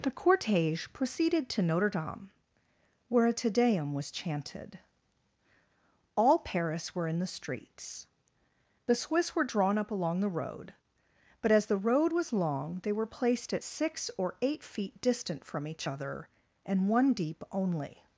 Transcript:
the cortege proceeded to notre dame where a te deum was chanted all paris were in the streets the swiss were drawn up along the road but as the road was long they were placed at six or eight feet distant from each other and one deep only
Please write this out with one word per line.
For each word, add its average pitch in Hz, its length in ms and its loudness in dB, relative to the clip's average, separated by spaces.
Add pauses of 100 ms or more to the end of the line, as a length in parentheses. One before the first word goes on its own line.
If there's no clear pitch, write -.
the 262 100 -2
cortege 190 800 2
proceeded 320 560 0
to - 120 0
notre 175 260 2
dame 190 440 -6 (760)
where 233 200 4
a 233 60 2
te 233 180 0
deum 196 420 2
was 143 160 -4
chanted - 720 -8 (1400)
all 269 220 6
paris 170 560 -4
were 170 120 0
in 165 120 0
the 185 80 -2
streets - 800 -10 (800)
the 240 80 6
swiss 330 400 0
were 330 80 2
drawn 208 340 2
up 214 140 -4
along 180 300 -2
the 208 80 0
road - 440 -6 (680)
but 214 120 2
as 214 160 6
the 208 100 2
road 262 360 2
was 339 200 -2
long 165 540 -2
they 208 80 -2
were 220 140 -2
placed 240 460 -2
at - 120 -4
six - 560 -4
or 180 240 -2
eight 285 200 -2
feet - 380 -8
distant - 440 -2
from 147 220 -6
each 156 220 -6
other 139 420 -6 (380)
and 190 220 2
one 254 260 4
deep 160 380 -4
only 180 520 -4 (140)